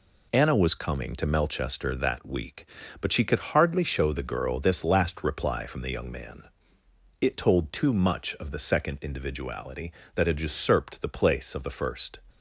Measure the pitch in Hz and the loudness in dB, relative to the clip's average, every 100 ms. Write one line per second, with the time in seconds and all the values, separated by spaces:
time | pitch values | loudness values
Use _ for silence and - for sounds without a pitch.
0 | _ _ _ 120 151 127 85 - - 71 | _ _ _ 2 4 6 4 2 -2 -2
1 | 60 64 76 78 73 - 65 - 69 64 | -4 -4 0 2 0 -2 -4 -4 -4 -2
2 | 65 62 - 67 57 - - - - - | -4 -4 -6 -8 -8 -14 -20 -18 -18 -6
3 | 101 - 110 117 - 147 170 175 170 - | 0 2 2 0 2 4 4 2 0 2
4 | 78 73 62 62 64 64 92 90 80 95 | 2 2 -4 -2 -2 2 2 2 4 4
5 | 90 - 69 - 71 58 55 64 64 60 | 2 -2 -4 -2 -2 -2 -6 -8 -8 -8
6 | 60 62 57 - - _ _ _ _ _ | -8 -10 -12 -16 -20 _ _ _ _ _
7 | _ _ 131 - 113 90 80 - 147 107 | _ _ -2 2 4 4 2 0 2 4
8 | 92 82 - - 69 - - 78 - 69 | 2 0 -6 -8 -8 -2 2 2 0 -8
9 | 73 67 67 65 64 50 62 69 85 - | -8 -6 -8 -8 -8 -10 -12 -10 -12 -12
10 | - - 82 76 80 - - 95 - - | -8 0 0 0 0 2 4 2 2 -8
11 | - - 92 67 - 78 71 - 64 60 | -8 2 2 2 -4 -6 -8 -6 -6 -6
12 | - - - _ | -12 -12 -20 _